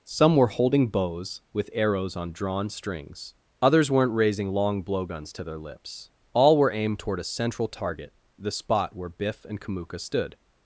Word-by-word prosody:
Some 155 +1 +5
were 130 -3 +7
holding 125 +5 +3
bows, 95 -2 -3
with 105 -1 -3
arrows 95 -4 0
on 85 -1 -6
drawn 95 +4 -4
strings. 85 -8 -9 0.3
Others 145 +3 +6
weren't 130 -3 +4
raising 105 -3 +1
long 100 0 0
blowguns 90 -4 -5
to - - -9
their 80 -2 -9
lips. 75 -1 -13 0.2
All 145 +6 +8
were 140 -2 +5
aimed 110 0 -2
toward 100 -4 -4
a - - -7
central 115 +2 -2
target; 110 - -7 0.2
the - - -5
spot - - -1
where 90 0 -8
Biff 105 +5 -6
and 105 -1 -9
Kamuka 90 -4 -8
stood. - - -3
100 Hz, 175 wpm, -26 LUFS, 90-115 Hz, 0.3 s, All